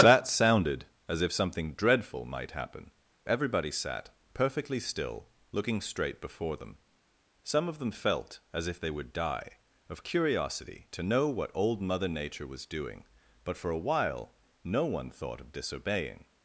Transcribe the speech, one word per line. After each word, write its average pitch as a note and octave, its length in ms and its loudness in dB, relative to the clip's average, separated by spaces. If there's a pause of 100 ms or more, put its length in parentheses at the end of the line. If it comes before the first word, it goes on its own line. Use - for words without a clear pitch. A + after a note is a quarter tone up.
"That A#2+ 260 10
sounded G2 600 4 (200)
as E2 140 0
if F2 100 4
something E2 440 0
dreadful G#2+ 500 2
might B1+ 260 -8
happen, - 380 -8 (340)
everybody G#2 460 0
sat B1+ 400 -6 (220)
perfectly C3+ 480 0
still A#1 480 -6 (240)
looking G#2 300 0
straight - 400 -4
before D#2 340 -6
them. G#1+ 220 -16 (680)
Some D#3+ 240 0
of D#3 100 -8
them B2 140 -2
felt - 480 -2 (140)
as E2 140 -2
if F2 120 -6
they E2 100 -2
would D2 220 -6
die D#2+ 460 -4 (320)
of - 140 -12
curiosity A#2+ 880 -2
to - 100 -8
know B2 260 2
what G#2 260 -4
Old G#2 280 2
Mother F#2 260 0
Nature D2+ 380 -6
was C2 200 -10
doing, B1+ 380 -8 (400)
but F2 140 -4
for F2+ 120 -4
a E2 80 -2
while F2 560 -2 (300)
no A#2 220 0
one C#2+ 240 -4
thought B1 320 -10
of C2 100 -18
disobeying. C#2+ 760 -6 (180)